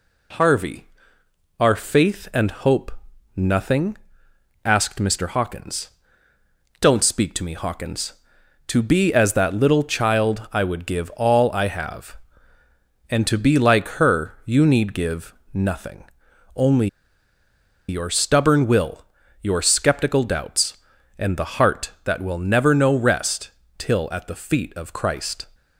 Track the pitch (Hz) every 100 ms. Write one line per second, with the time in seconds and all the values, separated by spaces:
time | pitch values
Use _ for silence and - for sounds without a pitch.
0 | _ _ _ - 165 123 85 - _ _
1 | _ _ _ _ _ _ 117 107 - 147
2 | 180 - - 131 107 - 135 131 - -
3 | - - _ - 92 95 - 131 185 214
4 | _ _ _ _ _ _ 113 107 - -
5 | 98 - 87 127 117 - - - - _
6 | _ _ _ _ _ _ _ _ 156 120
7 | - - 98 - 90 80 87 85 82 -
8 | - - _ _ _ _ - 123 113 180
9 | 190 123 107 104 92 101 139 151 147 -
10 | 113 110 110 110 - 107 95 87 85 90
11 | 85 - 117 120 123 98 101 92 76 -
12 | - - - _ _ _ _ _ _ _
13 | _ 117 110 110 127 147 117 113 - -
14 | 151 85 78 - - 127 156 123 104 92
15 | 85 82 - _ _ 98 98 85 - 52
16 | - _ _ _ _ - 131 135 107 _
17 | _ _ _ _ _ _ _ _ - 87
18 | 87 - - 147 143 147 117 117 82 -
19 | _ _ _ _ 101 90 - - 143 139
20 | 139 139 117 82 - - - - _ _
21 | _ - 101 90 82 - 120 - - _
22 | - 87 92 87 92 117 143 143 139 139
23 | 117 92 - - - _ _ _ - 110
24 | 80 90 - - - 131 87 - 80 -
25 | 101 76 - - - _ _